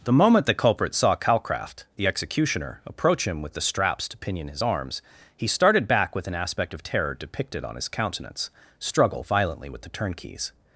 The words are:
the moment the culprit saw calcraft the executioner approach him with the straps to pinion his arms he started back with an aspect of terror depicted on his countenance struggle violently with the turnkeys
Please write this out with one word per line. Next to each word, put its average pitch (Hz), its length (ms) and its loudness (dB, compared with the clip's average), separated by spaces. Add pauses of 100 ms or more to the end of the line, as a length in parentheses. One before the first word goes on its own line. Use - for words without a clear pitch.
the 120 100 2
moment 196 340 6
the - 80 2
culprit 104 400 2
saw 98 200 4
calcraft - 720 -2 (100)
the 98 120 0
executioner 87 800 -2
approach - 420 0
him 78 140 -4
with 73 100 -8
the 80 80 -8
straps - 480 -2
to - 80 -12
pinion 87 320 -6
his 71 160 -6
arms 78 400 -2 (340)
he 113 120 -4
started 185 400 4
back 104 280 2
with 90 120 -4
an 90 80 -4
aspect 87 400 -4
of 78 80 -12
terror 76 320 -2
depicted 76 500 -8
on 57 120 -10
his - 120 -8
countenance - 640 -6 (280)
struggle - 440 2
violently 80 480 0
with 64 100 -12
the - 80 -16
turnkeys - 640 -8 (220)